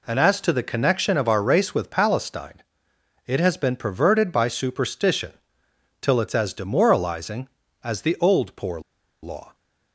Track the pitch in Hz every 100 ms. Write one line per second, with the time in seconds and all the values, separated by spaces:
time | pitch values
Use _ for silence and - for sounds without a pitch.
0 | - 120 160 196 - 131 - 117 139 185
1 | - 170 117 107 104 165 202 123 95 -
2 | 214 160 - 82 71 - _ _ _ _
3 | _ _ - 135 180 - 131 123 110 92
4 | 160 214 208 160 117 - 131 127 123 -
5 | 196 - 80 _ _ _ _ _ _ _
6 | - 123 107 120 104 - 95 135 233 117
7 | 87 82 - 110 135 _ _ _ 120 107
8 | 156 175 180 180 117 - 98 85 - _
9 | _ _ 82 78 - _ _ _ _